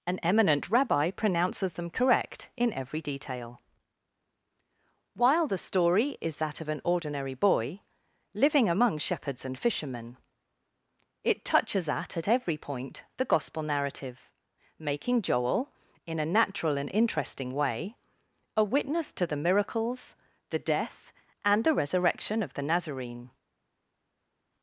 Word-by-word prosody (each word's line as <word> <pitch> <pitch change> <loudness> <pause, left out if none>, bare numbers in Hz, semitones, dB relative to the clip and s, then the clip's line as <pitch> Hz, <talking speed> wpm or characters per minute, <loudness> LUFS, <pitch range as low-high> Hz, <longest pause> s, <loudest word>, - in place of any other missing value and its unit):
An 180 +1 0
eminent 175 -3 +3
rabbi 200 - +3
pronounces 185 -2 0
them 170 +1 -6
correct 250 +4 +1
in 240 -2 +2
every 135 +4 -5
detail. 130 -5 -7 1.5
While 275 +8 +4
the 195 -10 -1
story 185 +9 +2
is 160 -2 -3
that 155 -1 -2
of 160 -1 -7
an 155 -1 -2
ordinary 145 -6 -1
boy, 160 - +1 0.5
living 285 -4 +4
among 190 +1 +3
shepherds 140 -3 -2
and 130 0 -5
fishermen, 125 - -3 1.1
it - - +1
touches 185 -5 +2
at 150 - -3
at 165 - -3
every 220 -8 +2
point 135 -3 -7
the 260 - 0
gospel 160 - +1
narrative, 140 -4 -4 0.5
making 155 +11 0
Joel, 170 - 0 0.4
in 165 -1 -3
a 155 - 0
natural 170 -5 +2
and 140 - -4
interesting 200 - 0
way, 145 - -2 0.6
a 215 - +6
witness 285 +8 0
to 180 - -1
the 150 - -3
miracles, 205 - 0 0.3
the - - -1
death, - - -3 0.3
and 205 +2 +4
the 320 +2 +4
resurrection 180 - +1
of 140 -10 -5
the 140 - -3
Nazarene. 130 -7 -2
170 Hz, 130 wpm, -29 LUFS, 140-215 Hz, 1.5 s, a